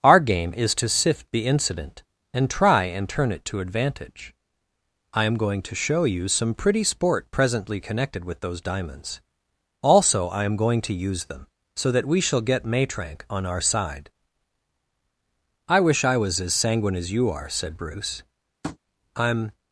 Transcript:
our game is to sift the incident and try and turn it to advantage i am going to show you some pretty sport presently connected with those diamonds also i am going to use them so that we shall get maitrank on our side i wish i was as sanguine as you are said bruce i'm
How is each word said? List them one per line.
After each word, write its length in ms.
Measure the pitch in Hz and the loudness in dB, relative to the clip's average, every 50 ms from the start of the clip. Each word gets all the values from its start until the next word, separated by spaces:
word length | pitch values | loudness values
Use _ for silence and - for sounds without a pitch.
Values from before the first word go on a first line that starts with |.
| - | 10
our 160 | 139 165 185 | 10 8 8
game 340 | 151 117 95 87 85 87 85 | 8 4 0 0 0 -2 -2
is 180 | 117 117 107 - | 0 0 0 0
to 140 | - 123 110 | 0 -2 0
sift 380 | - - - 170 151 - - _ | 0 2 2 2 0 0 -6 _
the 140 | - 117 110 | -4 -2 0
incident 560 | 127 139 147 - - 90 76 73 76 - - _ _ _ _ _ _ - | 2 0 2 0 -2 -4 -6 -8 -10 -14 -20 _ _ _ _ _ _ -2
and 160 | 127 135 131 | -2 0 0
try 360 | - - 190 202 160 104 90 | 2 4 4 6 6 4 2
and 220 | 90 87 98 101 | 0 -4 -6 -6
turn 240 | - - - 143 120 | -4 -2 -2 0 0
it 140 | 92 76 _ | -2 -4 _
to 140 | - - 98 | -8 -6 -6
advantage 760 | 92 90 92 113 127 143 - - - - _ - - - _ _ _ _ _ _ _ _ _ _ _ _ _ _ _ _ - | -6 -4 -2 -2 -2 -2 -4 -6 -14 -16 _ -18 -20 -20 _ _ _ _ _ _ _ _ _ _ _ _ _ _ _ _ -2
i 120 | 113 107 | 0 0
am 100 | 110 117 | 2 0
going 260 | 110 110 101 101 98 - | 0 0 -2 -2 -4 -6
to 120 | - 110 | -6 -8
show 300 | - - - 147 170 175 | -6 -2 -2 0 0 0
you 220 | 123 92 90 87 | 0 -2 -2 -2
some 280 | 98 - - 117 113 110 | -2 -2 0 0 -2 -4
pretty 280 | - - 196 208 220 208 | 0 0 0 0 2 -2
sport 460 | - - _ 180 180 151 101 - _ | -2 -2 _ 0 0 0 -2 -4 _
presently 500 | - - 135 127 117 110 95 107 107 95 | 0 0 0 2 0 -4 -4 -4 -6 -6
connected 460 | - - 110 117 135 135 - 95 90 | -4 -4 -4 -4 -4 -4 -6 -8 -8
with 140 | 90 85 - | -8 -8 -6
those 220 | - 90 87 87 | -6 -6 -6 -6
diamonds 600 | - 95 92 98 90 76 67 71 - - - - _ _ _ _ _ _ _ _ _ _ _ _ - | -6 -6 -4 -4 -6 -8 -10 -12 -12 -12 -14 -14 _ _ _ _ _ _ _ _ _ _ _ _ 4
also 460 | 139 170 202 190 - - 101 90 85 | 6 6 6 6 6 2 2 0 -2
i 160 | 92 101 104 | -2 -2 0
am 100 | 101 107 | 0 0
going 260 | 101 107 117 117 117 - | 2 2 2 2 0 -2
to 100 | - 104 | -2 -4
use 320 | 87 92 98 95 85 - | -4 -2 -4 -4 -4 -6
them 220 | _ - - - _ _ _ _ _ _ | _ -12 -14 -14 _ _ _ _ _ _
so 160 | - - 131 | -2 -2 2
that 160 | 123 127 - | 2 2 2
we 120 | 135 165 190 | 2 0 2
shall 220 | 175 - 151 123 | 2 2 0 0
get 240 | 110 120 131 - - | 0 0 0 0 0
maitrank 560 | 110 113 127 135 127 - - 90 82 76 - - _ | -2 0 0 0 -2 -4 -8 -8 -10 -12 -16 -10 _
on 160 | 101 95 92 | -4 -4 -2
our 160 | 90 87 90 | -2 -4 0
side 480 | - - - 110 98 80 71 71 73 - _ _ _ _ _ _ _ _ _ _ _ _ _ _ _ _ _ _ _ _ _ _ _ _ _ _ _ _ _ _ _ | 0 0 0 0 -2 -4 -8 -12 -16 -18 _ _ _ _ _ _ _ _ _ _ _ _ _ _ _ _ _ _ _ _ _ _ _ _ _ _ _ _ _ _ _
i 120 | - 170 196 | 2 4 6
wish 220 | 185 165 143 - - | 6 6 4 4 2
i 140 | 127 127 | 2 2
was 240 | 123 107 95 87 95 | 2 2 0 0 -2
as 140 | 92 87 - | -2 -2 0
sanguine 400 | - - 113 113 113 104 101 92 | 0 2 2 2 2 0 0 0
as 160 | 90 87 90 | -2 -4 -2
you 180 | 98 117 127 110 | 0 0 0 0
are 180 | 78 71 71 | 0 -4 -8
said 300 | 73 - - - 80 80 | -6 -6 -6 -6 -6 -8
bruce 480 | - 85 78 82 104 - - - - - _ _ _ _ _ _ _ - - - _ _ _ _ _ _ _ _ | -8 -10 -8 -8 -8 -8 -8 -10 -10 -16 _ _ _ _ _ _ _ -12 -12 -12 _ _ _ _ _ _ _ _
i'm 360 | - 117 120 117 113 110 107 - _ _ _ | -2 0 0 0 -2 -4 -6 -8 _ _ _